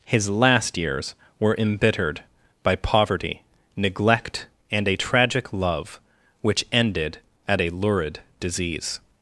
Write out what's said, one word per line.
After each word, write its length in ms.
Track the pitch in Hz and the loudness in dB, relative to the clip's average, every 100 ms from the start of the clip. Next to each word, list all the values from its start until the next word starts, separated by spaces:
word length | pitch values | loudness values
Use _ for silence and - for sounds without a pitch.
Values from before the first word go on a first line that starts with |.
His 260 | - 117 101 | 2 0 2
last 480 | 104 127 123 - | 2 4 4 0
years 400 | - 82 67 - - _ _ | -4 -2 -4 -6 -14 _ _
were 160 | 107 110 | 0 2
embittered 680 | 110 104 110 104 82 - - _ _ _ | 0 2 2 2 -4 -4 -14 _ _ _
by 120 | - | 0
poverty, 680 | 92 - 110 107 92 82 82 _ _ _ | 0 2 2 2 0 -4 -10 _ _ _
neglect, 720 | - 98 95 104 117 - - - _ _ | -4 -4 2 2 2 0 -14 -14 _ _
and 160 | 104 101 | -2 0
a 100 | 95 | -2
tragic 560 | - 127 123 127 - | 0 2 2 0 -4
love 480 | 98 90 80 - - _ _ _ _ | -4 -2 -2 -6 -18 _ _ _ _
which 240 | 110 98 - | -2 -2 0
ended 480 | 123 117 90 78 - _ _ - | 2 2 0 -4 -6 _ _ -2
at 140 | 98 | 0
a 80 | 85 | 0
lurid 500 | 87 104 101 78 78 - _ | -2 0 0 -2 -8 -20 _
disease. 600 | 90 87 87 76 - - _ _ | -6 -4 -4 -4 -8 -12 _ _